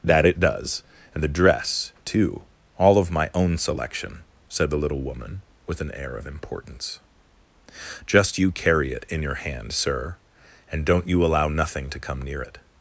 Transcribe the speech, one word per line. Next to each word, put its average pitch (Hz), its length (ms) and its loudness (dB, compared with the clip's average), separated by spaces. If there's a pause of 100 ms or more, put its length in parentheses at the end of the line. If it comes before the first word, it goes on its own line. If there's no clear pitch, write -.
"That 80 220 6
it 87 140 6
does, - 440 -2 (300)
and 78 100 -4
the 76 40 0
dress, - 640 2 (120)
too, 95 380 0 (340)
all 98 200 8
of 90 140 2
my 78 220 0
own 87 260 2
selection," - 640 -4 (240)
said 76 220 0
the 76 80 0
little 71 240 -2
woman, 65 400 -10 (240)
with - 160 -6
an 76 100 -6
air 65 240 -10
of 69 100 -12
importance. - 760 -12 (1040)
"Just - 320 4
you 92 120 4
carry 78 440 2
it - 160 -10
in 78 120 -4
your 69 120 -4
hand, 60 400 -10
sir, 69 420 -4 (560)
and 78 140 -4
don't 87 220 2
you 87 160 2
allow 78 260 2
nothing 76 400 -4
to 67 100 -10
come 65 220 -8
near 69 200 -8
it." - 200 -12 (220)